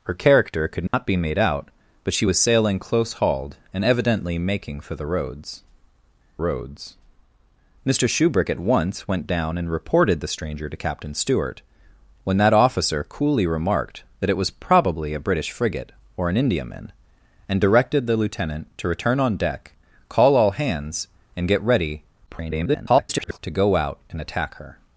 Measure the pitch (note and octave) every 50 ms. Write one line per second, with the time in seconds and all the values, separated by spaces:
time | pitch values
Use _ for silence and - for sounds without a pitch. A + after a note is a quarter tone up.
0 | _ - F#2 - - D3 C#3+ C3 G#2 - - E2 D#2 D#2+ - - E2+ F2+ - -
1 | - - F#2+ F2+ E2 D#2 D#2 F#2 A2 F#2 D2 C#2+ - - _ _ _ _ _ _
2 | _ - - - A2+ G2 F2+ - - A#2+ A#2 A#2 G#2+ G#2+ G2 F#2 - - - A#2
3 | A#2 - - - G#2+ F2+ D2 C2+ C#2 D2 - _ _ _ - F#2 G#2 A#2+ B2+ A#2+
4 | G#2 A#2+ A2+ G2 - F2 E2+ E2 E2+ F#2+ G2+ G2 - - C#2+ C#2+ - - D#2+ C#2
5 | D2+ D2+ F2 F2 C#2+ C2 C2+ D2 - - - - _ _ - _ _ _ _ _
6 | _ _ _ _ _ _ _ - D#2+ E2+ C#2+ B1 A#1+ C2+ C#2+ - - - - _
7 | _ - _ _ _ _ _ _ _ _ _ _ _ _ _ _ _ C3 C3 -
8 | C3 A#2+ - - D3+ E3+ B2 F#2+ E2 - D2+ D#2 F2 G#2 B2+ G#2 D#2+ F#2 G#2 -
9 | - - F#2+ F2 D2 - F2+ E2+ D#2+ D#2+ E2 F2 E2+ E2+ E2 D#2+ _ - - E3+
10 | F3 A2+ F2 D2 - D2+ - - D#2+ D#2 D2+ D2 D2+ D2 - - - E2+ C#2+ -
11 | - D2+ D2+ - - - C3 G2+ C#2+ B1+ - - _ _ _ _ - - - -
12 | - _ _ _ _ F#2+ F#2+ G2 G#2 A2 G#2+ G#2+ A#2+ B2+ - F#2 E2 - D#2+ D2
13 | D2 _ - - D3 D3 D3 A#2+ F#2 E2 E2 D#2+ D#2+ F#2+ G#2 D#2 A#1 - - -
14 | - _ _ _ G2 F#2 F#2+ F2+ F#2+ - - _ - - F#3 - C#3+ F#2 D#2+ D#2+
15 | D#2 D2+ D2+ D2 D2 G2 F#2 D#2 D2+ - - - A#2+ A2 D#2+ C2+ A#1+ - - -
16 | _ _ _ - F2+ E2+ F2+ A2+ C#3+ C3 F#2 D2 B1+ A1+ G1+ G1+ - - - _
17 | _ _ _ _ _ _ _ _ - - G2 F#2+ G2+ G2 G#2+ A#2+ C3+ - - C#3+
18 | B2 A#2 A2+ A2 G#2+ G#2 - - F2+ D#2 D2+ D#2 E2+ _ _ - - F2+ E2+ -
19 | - A#2 B2+ C#3 C3+ B2 G2+ E2 F#2 E2 C#2 - _ - _ _ _ _ _ _
20 | _ _ - - A#2+ C3+ C#3+ B2 A2 G2+ G2 - D3+ C3+ F2 D2+ D2 D#2 E2 -
21 | - _ _ _ _ _ _ F2 F2 F2 G2+ - G2+ A2+ B2 G#2 E2+ D2+ D2+ D2
22 | _ _ _ _ - _ - - E2 D#2+ D#2+ D#2 E2 F2 D3 - - - A#2+ C3
23 | - - - - - - - - - F#2 D2+ F#2+ G2 G#2 F#2+ E2 D2+ C#2+ C#2+ _
24 | _ _ - D#2+ D2+ - - F#2 D#2 - - - D2 C2+ - - _ _ _